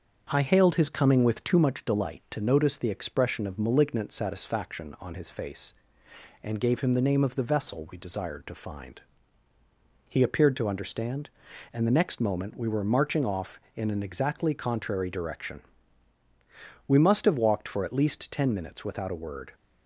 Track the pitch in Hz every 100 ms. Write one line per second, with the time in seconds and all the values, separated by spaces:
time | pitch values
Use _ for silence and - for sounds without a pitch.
0 | _ _ - 143 139 190 185 170 151 -
1 | 135 131 120 110 - 175 147 135 - 104
2 | 87 80 _ - 104 139 147 - 117 95
3 | - - 127 - 101 92 110 131 143 117
4 | - - 101 98 - 110 101 - 78 -
5 | 90 85 85 - 78 71 - _ _ _
6 | _ - - _ 107 107 120 123 127 127
7 | 135 143 135 131 120 147 - 82 78 85
8 | 87 107 87 73 - 85 - 73 65 62
9 | _ _ _ _ _ _ _ _ _ _
10 | _ 131 123 - 151 131 107 98 92 -
11 | 113 139 147 _ - - - 117 113 135
12 | 180 - 110 90 98 - 117 107 101 123
13 | 147 156 120 95 95 - _ - 110 101
14 | 101 - 135 143 160 143 120 117 - 95
15 | 92 90 82 - - 71 _ _ _ _
16 | _ _ _ _ _ - - - - 139
17 | 165 208 214 147 110 104 - 101 90 127
18 | 147 - - - 135 101 80 - 107 92
19 | 95 85 80 67 65 _ _ _